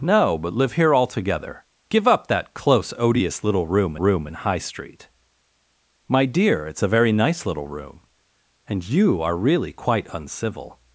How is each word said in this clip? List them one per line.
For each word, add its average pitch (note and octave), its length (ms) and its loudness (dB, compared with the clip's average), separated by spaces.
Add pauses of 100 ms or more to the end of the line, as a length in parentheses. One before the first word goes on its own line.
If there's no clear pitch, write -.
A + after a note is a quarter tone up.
'No, D#3 360 2
but E2+ 160 -4
live B2 200 0
here D#3+ 200 4
altogether. G2 720 -2 (240)
Give G#3+ 180 2
up A#3 200 2
that G2 260 -2
close, A#2+ 440 2
odious A#2 460 0
little G2 240 0
room F2+ 300 0
room F2 280 2
in C#2+ 80 -12
High F2+ 260 -2
Street.' - 500 -14 (960)
'My C3 180 4
dear, B2+ 420 0
it's D#2 160 -4
a G2+ 40 2
very A2+ 240 4
nice A#2+ 340 0
little D2 220 -4
room; C#2+ 340 -12 (680)
and F#2 200 -4
you C3 340 2
are E2+ 160 0
really G#2+ 360 0
quite - 400 -2
uncivil.' - 680 -8 (140)